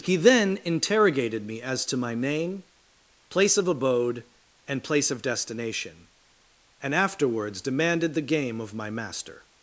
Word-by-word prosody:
He 185 0 +2
then 200 0 +6
interrogated 160 - +2
me 110 +1 -9
as 130 0 -2
to 135 - 0
my 120 -2 -3
name, 155 +10 -3 0.7
place 195 +3 +5
of 200 -3 +2
abode, 120 -6 0 0.4
and 135 -3 -4
place 145 -2 +2
of 125 -5 -5
destination, 115 -3 -4 0.8
and 140 +2 -2
afterwards 120 - 0
demanded 165 +4 0
the 160 - +1
game 135 -7 -2
of 110 -1 -10
my 110 -1 -7
master. 110 -6 -8
135 Hz, 145 wpm, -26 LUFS, 115-170 Hz, 0.8 s, then